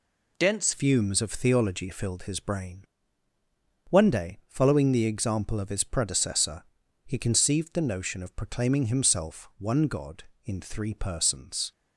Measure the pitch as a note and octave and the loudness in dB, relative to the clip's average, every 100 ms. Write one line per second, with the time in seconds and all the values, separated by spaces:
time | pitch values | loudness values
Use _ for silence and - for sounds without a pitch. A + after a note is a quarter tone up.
0 | _ _ _ _ F3+ G#3+ - - C#3 C3 | _ _ _ _ 0 2 -4 0 2 4
1 | G2+ F#2+ A2 - B2+ B2+ G#2 F2+ F#2 - | 2 0 -2 0 2 4 2 -2 -8 -6
2 | G2 F#2 - F#2 - G2 F#2 F#2 - _ | -6 -6 -8 -6 -4 -4 -6 -14 -20 _
3 | _ _ _ _ _ _ _ _ - F3+ | _ _ _ _ _ _ _ _ 4 6
4 | G#3+ A2+ F2 F#2 _ - C3+ D3 C#3 B2 | 6 2 -4 -12 _ 2 4 6 4 4
5 | A2 G#2+ A#2 A2 G2+ A2 G2 G2+ - C3+ | 2 0 -2 0 -2 -4 -4 -4 -2 -2
6 | G#2 - - - - D2+ - _ _ _ | 0 -2 -2 -2 -2 -4 -16 _ _ _
7 | - A#2+ A#2+ A2 - D3+ D#3+ F3 D3 F#2 | -8 -2 2 2 4 2 0 -2 -2 -2
8 | F2+ F#2+ F2+ - G#2+ - B2 C#3+ A2+ C3 | -6 -8 -10 -10 -8 -2 0 2 0 0
9 | B2+ F#2 D#2+ - - _ G2 C3+ D3+ D#2 | 2 0 -4 -12 -20 _ -2 0 0 -2
10 | C#2 - - _ - F#2 - - G#2+ G#2 | -10 -16 -20 _ -10 -10 -6 -6 -6 -4
11 | G2+ F2+ - C2+ B1+ - - _ _ | -6 0 -2 -2 -10 -8 -8 _ _